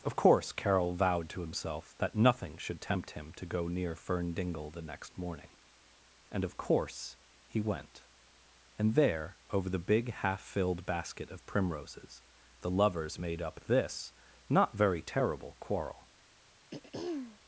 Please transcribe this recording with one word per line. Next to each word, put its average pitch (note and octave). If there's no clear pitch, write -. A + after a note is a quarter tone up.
Of -
course B2+
Carol F#2
vowed F2
to -
himself D#2+
that -
nothing G#2+
should -
tempt F#2
him D#2
to -
go F2
near F2
Fern F2
Dingle E2
the E2
next D2+
morning, F2
and F#2+
of F2
course -
he -
went; G#2
and A2
there, F2
over F#2+
the F2+
big A2+
half F#2+
filled F2+
basket F2
of F2+
primroses, E2+
the F2+
lovers F2+
made E2+
up D#2+
this -
not D#3+
very F#2+
terrible D#2+
quarrel. -